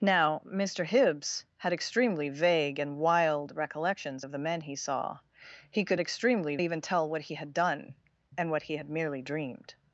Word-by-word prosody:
Now, 165 -6 +5
Mister 195 -3 -2
Hibbs 165 - +3
had 180 - -1
extremely 175 -3 +1
vague 150 -1 +3
and 145 0 -3
wild 160 -2 +3
recollections 155 -2 -3
of 135 - -11
the 140 - -7
men 165 +3 -2
he 140 -3 -10
saw; 135 - -3 0.5
he 215 - +2
could 185 -1 +1
extremely 175 - +1
even 170 -2 0
tell 165 -2 +1
what 160 -1 -3
he 155 - -9
had 150 -1 -9
done 170 -4 0 0.4
and 170 -2 0
what 155 -1 0
he 155 -1 -5
had 150 0 -11
merely 155 -4 -2
dreamed. 140 -1 -7
155 Hz, 175 wpm, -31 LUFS, 145-175 Hz, 0.5 s, Now